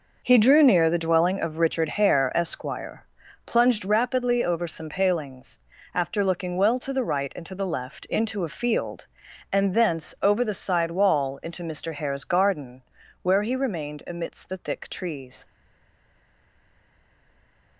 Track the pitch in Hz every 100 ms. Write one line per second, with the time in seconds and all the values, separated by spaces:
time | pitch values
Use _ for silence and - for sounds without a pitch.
0 | _ _ - 247 226 302 285 180 160 165
1 | 165 165 175 190 165 156 165 - 156 -
2 | 208 143 131 - 170 - 147 117 107 -
3 | - _ - - - 233 247 214 190 214
4 | 240 254 247 240 180 165 170 - 156 165
5 | 190 170 143 131 - - _ - - -
6 | 165 214 196 180 180 180 202 247 277 269
7 | 202 143 139 - 165 185 190 139 127 -
8 | - 214 226 214 160 - 240 190 110 107
9 | - _ - - - 196 196 190 214 165
10 | - - 202 208 226 196 - 175 165 175
11 | 202 151 135 139 170 170 165 151 165 151
12 | 147 139 - 180 196 160 127 127 _ _
13 | - _ 180 196 208 254 262 180 147 151
14 | - 170 165 - - 190 - - - -
15 | 180 147 127 - - _ _ _ _ _
16 | _ _ _ _ _ _ _ _ _ _
17 | _ _ _ _ _ _ _